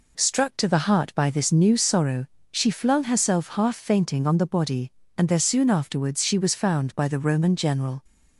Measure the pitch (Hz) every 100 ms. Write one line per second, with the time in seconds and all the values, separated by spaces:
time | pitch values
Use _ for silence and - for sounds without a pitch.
0 | _ - - - 269 - 202 165 165 202
1 | 147 - 143 147 - 160 190 226 - 190
2 | 143 127 135 - - - 233 - 240 285
3 | 247 240 - 180 165 - 226 240 - 202
4 | 175 139 143 170 175 180 147 127 127 -
5 | - - 170 175 - 254 262 185 139 143
6 | 139 143 - 202 180 - 202 156 135 -
7 | 143 147 151 151 175 180 156 139 135 131
8 | _ _ _